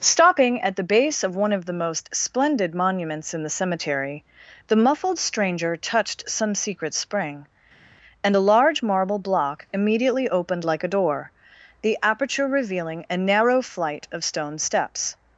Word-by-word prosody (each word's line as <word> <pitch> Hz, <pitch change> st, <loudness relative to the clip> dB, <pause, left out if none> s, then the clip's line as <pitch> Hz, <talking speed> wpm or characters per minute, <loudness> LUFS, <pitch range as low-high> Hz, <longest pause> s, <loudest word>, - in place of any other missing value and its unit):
Stopping 280 Hz, -8 st, +6 dB
at 190 Hz, 0 st, -1 dB
the 195 Hz, -1 st, -4 dB
base 260 Hz, +9 st, +4 dB
of 190 Hz, -3 st, -2 dB
one 205 Hz, +1 st, +1 dB
of 190 Hz, -4 st, -2 dB
the 180 Hz, -1 st, -6 dB
most 165 Hz, -2 st, -4 dB
splendid 255 Hz, -, 0 dB
monuments 175 Hz, -4 st, -2 dB
in 160 Hz, -, -5 dB
the 155 Hz, -, -6 dB
cemetery, 150 Hz, -5 st, -3 dB, 0.4 s
the 220 Hz, 0 st, +4 dB
muffled 300 Hz, +9 st, +2 dB
stranger 175 Hz, -, -1 dB
touched 215 Hz, +6 st, -2 dB
some 215 Hz, -2 st, 0 dB
secret 185 Hz, -6 st, -4 dB
spring, 150 Hz, -8 st, -3 dB, 0.8 s
and 200 Hz, 0 st, +4 dB
a 195 Hz, 0 st, +4 dB
large 275 Hz, +9 st, +6 dB
marble 200 Hz, -2 st, 0 dB
block 150 Hz, -7 st, -2 dB
immediately 235 Hz, +6 st, +1 dB
opened 180 Hz, -2 st, -2 dB
like 160 Hz, 0 st, -1 dB
a 180 Hz, -, -2 dB
door, 195 Hz, 0 st, -1 dB, 0.5 s
the 220 Hz, 0 st, +1 dB
aperture 270 Hz, +6 st, +1 dB
revealing 180 Hz, -, -3 dB
a 180 Hz, -, -3 dB
narrow 215 Hz, +7 st, +4 dB
flight 165 Hz, -10 st, -6 dB
of 170 Hz, -2 st, -5 dB
stone 155 Hz, -2 st, -3 dB
steps. -, -, -1 dB
190 Hz, 155 wpm, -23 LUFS, 170-225 Hz, 0.8 s, Stopping